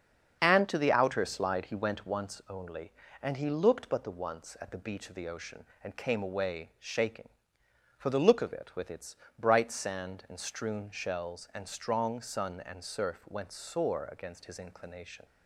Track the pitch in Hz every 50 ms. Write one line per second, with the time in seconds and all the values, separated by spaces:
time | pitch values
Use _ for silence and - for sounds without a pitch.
0 | _ _ _ _ _ _ _ _ 160 170 185 196 202 196 - 160 147 143 - 120
1 | 131 131 - 117 95 - - - 98 92 95 92 90 - 110 101 107 104 101 -
2 | - 92 101 101 101 95 - - - - 98 95 90 87 82 80 82 - _ -
3 | - - - - - 139 139 127 147 147 147 156 175 226 262 262 - - 139 127
4 | - 110 90 87 90 85 82 82 - - - - - - - 92 - 113 101 98
5 | - - 98 95 85 82 85 80 - - - - - _ - _ - 101 98 -
6 | - 135 120 104 101 92 92 98 95 92 85 82 85 - _ _ - - - -
7 | 117 110 113 - - - _ _ _ _ _ _ _ _ _ _ _ _ _ _
8 | - 139 127 135 156 208 240 - 123 - - - - - - 90 87 - 85 -
9 | - - - _ - - _ - 110 113 113 117 117 117 - - - 101 95 95
10 | 92 92 95 95 - _ 92 - - - - - 113 110 107 104 101 104 101 -
11 | - 98 90 87 87 87 87 87 - - - 104 95 - - - - - 113 113
12 | 113 113 117 123 120 - - 110 98 92 87 90 - - 90 92 87 - - -
13 | 104 90 85 - - - 98 104 95 - - - - - - 170 165 127 90 76
14 | 71 - 78 - - 90 90 - - - 90 - 92 90 - - - 87 87 90
15 | 87 - - - - _ _ _ _